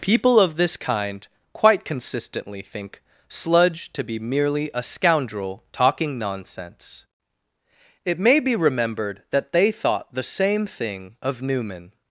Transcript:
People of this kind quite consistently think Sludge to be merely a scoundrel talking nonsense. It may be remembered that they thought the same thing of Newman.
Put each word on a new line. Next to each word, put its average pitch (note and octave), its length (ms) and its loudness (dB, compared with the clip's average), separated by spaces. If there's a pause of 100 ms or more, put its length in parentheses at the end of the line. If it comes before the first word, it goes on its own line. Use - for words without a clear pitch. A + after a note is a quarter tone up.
People A#3+ 380 6
of E3+ 160 4
this F3 220 2
kind G2+ 500 -4 (260)
quite - 320 4
consistently G#2+ 760 -6
think - 400 -12 (260)
Sludge E3+ 640 2
to C#3 100 -6
be A2+ 140 -6
merely C#3+ 560 -2
a A#2+ 80 -4
scoundrel A2 920 0
talking C#3 460 0
nonsense. G2 880 -8 (960)
It E3+ 160 -2
may A#3+ 200 6
be B3+ 160 0
remembered A2+ 720 0
that C#3 220 -2
they G3 200 4
thought A2+ 420 -2
the B2+ 100 -4
same G#3 420 -2
thing G2 560 -8
of B2+ 220 -4
Newman. G#2+ 480 -4 (180)